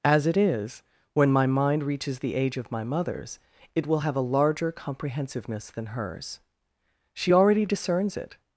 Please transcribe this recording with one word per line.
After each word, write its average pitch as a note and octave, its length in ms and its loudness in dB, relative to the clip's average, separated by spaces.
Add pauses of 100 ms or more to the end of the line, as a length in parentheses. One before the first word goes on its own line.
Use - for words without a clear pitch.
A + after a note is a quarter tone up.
As D3 240 4
it E3 80 0
is, B2+ 480 0 (300)
when C#3+ 180 6
my C3+ 140 4
mind C#3+ 380 2
reaches C#3 360 -4
the B2+ 160 -4
age C3 220 0
of B2 140 -8
my A2+ 120 -4
mother's, C3+ 560 -6 (360)
it D3+ 120 -2
will D#3 140 0
have C#3+ 160 -2
a C3+ 60 0
larger D3 500 0
comprehensiveness C3 960 -8
than A2+ 180 -8
hers. G#2 520 -8 (760)
She F3+ 200 2
already G3+ 340 6
discerns F#3+ 500 -2
it. - 220 -10 (180)